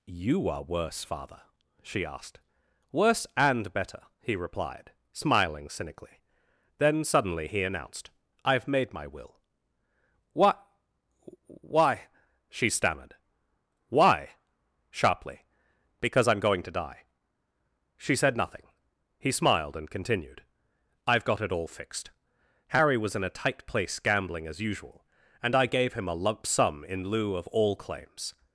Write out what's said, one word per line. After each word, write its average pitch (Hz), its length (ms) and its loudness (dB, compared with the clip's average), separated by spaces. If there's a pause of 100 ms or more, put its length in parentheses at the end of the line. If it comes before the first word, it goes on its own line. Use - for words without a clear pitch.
"You 101 440 0
are 71 140 -4
worse, 82 400 -4
father?" - 400 -10 (400)
she 95 220 -4
asked. - 360 -12 (520)
"Worse 220 340 2 (100)
and 123 360 2
better," - 300 -4 (200)
he 110 140 -2
replied, 85 560 -8 (200)
smiling 85 560 0
cynically. - 520 -12 (580)
Then 151 260 2
suddenly 87 440 0
he 98 140 -2
announced: 92 480 -6 (340)
"I've 131 220 2
made 139 260 0
my 76 140 -10
will." 71 340 -16 (920)
"What 190 340 4 (800)
why" - 600 0 (400)
she - 220 0
stammered. - 460 -2 (720)
"Why?" 120 420 4 (600)
sharply. - 540 0 (560)
"Because 120 260 4
I'm 107 140 4
going 98 240 2
to 95 60 -10
die." 82 340 -8 (920)
She - 200 -2
said 131 200 2
nothing. - 320 -6 (500)
He 135 120 -2
smiled 90 460 2
and 78 140 -8
continued: 92 540 -4 (600)
"I've 120 180 2
got 104 160 0
it 101 120 -2
all 82 160 -2
fixed. - 420 -12 (580)
Harry 151 280 4
was 107 180 -2
in 98 100 -2
a 92 60 -2
tight - 360 -4
place - 320 -2
gambling 90 480 0
as 78 140 -10
usual - 440 -6 (380)
and 120 120 0
I 131 120 4
gave 127 280 0
him 98 140 -4
a 85 60 -2
lump 98 320 -2
sum 80 380 0
in 92 240 -8
lieu 104 260 -2
of 87 140 -6
all 104 280 2
claims. - 580 -12 (200)